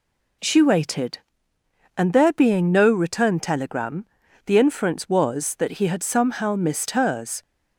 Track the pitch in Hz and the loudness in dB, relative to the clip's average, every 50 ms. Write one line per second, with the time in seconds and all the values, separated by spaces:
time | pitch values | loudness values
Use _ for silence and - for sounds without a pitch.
0 | _ _ _ _ _ _ _ _ - - - 311 311 285 208 165 147 - - - | _ _ _ _ _ _ _ _ -8 2 4 4 4 6 4 2 0 -4 -6 -6
1 | 127 120 - - _ _ _ _ _ _ _ _ _ _ _ _ _ _ _ - | -6 -6 -8 -14 _ _ _ _ _ _ _ _ _ _ _ _ _ _ _ -2
2 | 180 185 175 262 294 339 320 - 277 233 208 185 175 175 175 196 202 226 226 190 | -2 2 4 4 4 4 4 2 2 2 4 2 2 2 4 4 4 4 4 2
3 | 170 165 - - 233 220 185 165 - - 160 135 135 131 - 127 117 113 139 180 | -2 -4 -2 0 0 0 0 -2 -2 -4 -4 -4 -4 -6 -6 -6 -6 -6 -8 -10
4 | 220 _ _ _ _ _ _ _ _ - 196 202 247 294 - - 214 180 156 - | -12 _ _ _ _ _ _ _ _ 2 4 4 4 4 2 0 -4 -4 -4 -4
5 | - - 185 185 160 120 120 143 147 - - _ 170 - - - 202 170 180 190 | -4 -2 0 0 2 0 -2 -4 -6 -8 -4 _ -6 -6 -2 -4 -2 -2 -2 -4
6 | - - - 240 240 254 233 - 220 208 208 202 180 151 147 - - - - 247 | -6 -2 0 0 0 0 -2 -4 -4 -4 -2 0 -2 -2 -2 -4 -8 -4 -2 0
7 | 269 208 131 113 113 - - - _ _ _ _ _ _ _ | 0 0 -2 -4 -8 -10 -12 -12 _ _ _ _ _ _ _